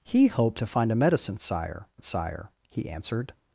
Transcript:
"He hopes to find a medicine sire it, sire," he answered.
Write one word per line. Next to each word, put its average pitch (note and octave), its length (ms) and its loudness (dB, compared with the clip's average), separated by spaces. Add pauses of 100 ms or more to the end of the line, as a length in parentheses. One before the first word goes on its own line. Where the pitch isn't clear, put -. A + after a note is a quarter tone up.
"He C4 240 6
hopes A#2 340 2
to A#2+ 120 -4
find A2+ 240 2
a A2 40 2
medicine C3 460 2
sire E2+ 560 -6
it, - 80 -16
sire," E2+ 460 -6 (180)
he - 220 -6
answered. A2+ 420 -6 (220)